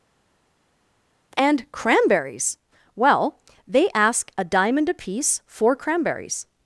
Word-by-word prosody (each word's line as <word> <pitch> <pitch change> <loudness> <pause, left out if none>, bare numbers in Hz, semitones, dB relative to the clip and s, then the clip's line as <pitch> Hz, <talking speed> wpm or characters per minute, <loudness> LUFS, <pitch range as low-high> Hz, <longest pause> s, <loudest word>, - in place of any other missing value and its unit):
And 280 0 +1
cranberries 465 - +1 0.4
well, - - +3 0.3
they 400 - +3
ask 215 +2 +2
a - - 0
diamond 205 - +1
apiece 270 - -1
for 235 +3 +1
cranberries. 310 +3 -4
265 Hz, 90 wpm, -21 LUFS, 215-305 Hz, 0.4 s, well